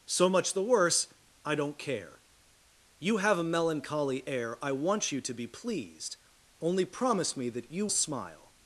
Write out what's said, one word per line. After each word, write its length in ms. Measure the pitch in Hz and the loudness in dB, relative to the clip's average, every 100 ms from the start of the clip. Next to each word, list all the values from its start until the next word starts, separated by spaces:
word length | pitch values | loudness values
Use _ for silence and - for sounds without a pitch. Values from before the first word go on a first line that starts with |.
"So 240 | - - 185 | -4 2 4
much 240 | 185 - | 4 2
the 100 | 190 | -2
worse, 500 | 208 240 175 - - - - - | 4 4 6 4 0 -10 -20 -10
I 120 | 147 | -2
don't 220 | 151 147 - | -2 -2 -4
care. 440 | 147 117 82 - _ - _ _ _ _ _ _ | -6 -6 -6 -18 _ -20 _ _ _ _ _ _
You 180 | 165 220 | 0 2
have 220 | 208 180 | 4 2
a 40 | |
melancholy 800 | 165 170 165 151 - 151 139 131 - | 2 2 2 0 -2 -2 0 -2 -4
air, 300 | 131 117 117 | -4 -4 -4
I 80 | 143 | -4
want 380 | 135 165 208 - | 0 0 0 0
you 100 | 139 | -4
to 120 | 117 | -6
be 140 | 117 117 | -8 -10
pleased. 720 | - 240 196 92 80 - - - - - - | -8 -6 -6 -6 -10 -12 -12 -20 -20 -20 -4
Only 240 | 165 190 | 0 0
promise 520 | 185 - 247 151 - 139 | 0 0 2 2 0 -2
me 120 | 123 | -4
that 200 | 117 - | -4 -6
you 160 | 170 208 | -4 0
smile. 600 | - - 131 90 76 - - | 0 0 -2 -6 -12 -20 -20